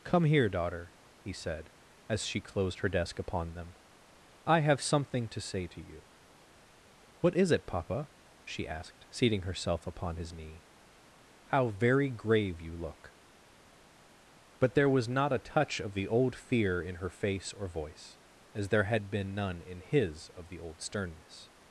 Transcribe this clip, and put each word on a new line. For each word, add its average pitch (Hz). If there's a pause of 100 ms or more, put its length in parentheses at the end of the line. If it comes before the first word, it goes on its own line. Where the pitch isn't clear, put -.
"Come 175
here, 147
daughter," 87 (260)
he 95
said, 80 (380)
as 110
she -
closed 95
her 104
desk 87
upon 85
them, 87 (720)
"I 160
have 147
something 131
to -
say 92
to -
you." - (1120)
"What 175
is 180
it, -
papa?" 92 (340)
she -
asked, -
seating 107
herself 87
upon 87
his 85
knee. 80 (760)
"How 131
very 120
grave 107
you 82
look." 82 (1400)
But -
there 143
was 127
not 135
a 120
touch -
of 104
the 98
old 123
fear 98
in 90
her 90
face 98
or 101
voice, 82 (360)
as 101
there 107
had 101
been 98
none 95
in 90
his 90
of 85
the 85
old 82
sternness. - (180)